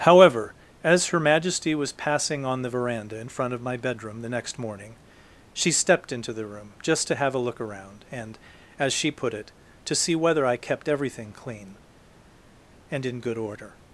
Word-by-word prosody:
However, 170 - +9 0.3
as 175 +2 +5
Her 175 -1 +2
Majesty 160 +1 +3
was 145 -2 -2
passing 150 -1 -1
on 130 0 -3
the 125 - -5
veranda 115 -3 -4
in 115 - -12
front 130 -1 -4
of 120 - -7
my 125 0 -5
bedroom 115 -2 -7
the 115 - -9
next 120 -2 -5
morning 110 -1 -11 0.6
she 175 - +2
stepped 170 +1 +4
into 120 -2 -6
the 110 -1 -8
room 105 0 -16
just 160 -1 +1
to - - 0
have 135 -1 0
a 130 - -1
look 120 0 -5
around 100 -2 -12
and, 110 -4 -12 0.4
as - - +2
she - - +1
put - - -5
it, - - -12 0.3
to - - -2
see 170 - +3
whether 165 -2 +3
I 120 -1 +2
kept 150 - -5
everything 125 -7 -3
clean, 100 -5 -15 1.1
and 135 -3 -4
in 125 -1 -5
good 115 -1 -5
order. 105 -2 -9
125 Hz, 190 wpm, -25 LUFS, 110-150 Hz, 1.1 s, However